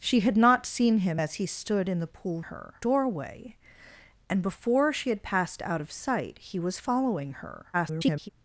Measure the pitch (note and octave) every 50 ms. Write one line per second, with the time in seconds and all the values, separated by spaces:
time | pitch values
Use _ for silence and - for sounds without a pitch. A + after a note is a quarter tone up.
0 | - - C4 A#3+ F#3 A#3 G3+ A3 A3+ A#3+ B3+ B3+ - - - - A#3+ A#3 A3+ G#3+
1 | F#3 F#3 D#3+ D#3+ D#3 D#3 - - G3 E3+ - - - - G#3+ G3+ F#3 F#3+ F#3 E3+
2 | E3 D#3+ - - - F#3+ E3+ E3 E3 - - - - - - - - A#3 C4 C#4
3 | C4+ C4 G3 D3 C3+ - - - - A#3+ - _ _ - - - - - - -
4 | - - _ _ _ _ F#3+ G3 F3 F#3+ - - - A#3+ A#3+ C4+ C#4+ D4+ C#4 -
5 | - B3+ A3 G3+ - - G3+ F#3 F3+ - - - - - E3+ D#3 D3 - - -
6 | - C#4 B3 F#3+ B2 D#2 - - - - - F#3 E3+ F3+ F3+ - - - A#3+ B3+
7 | C4+ B3+ G#3 D3+ C#3 C#3 C3 - - - - - - - - F3 E3+ D#3+ D#3+ D#3+
8 | E3 F3+ D#3 D3 - G#3 _ _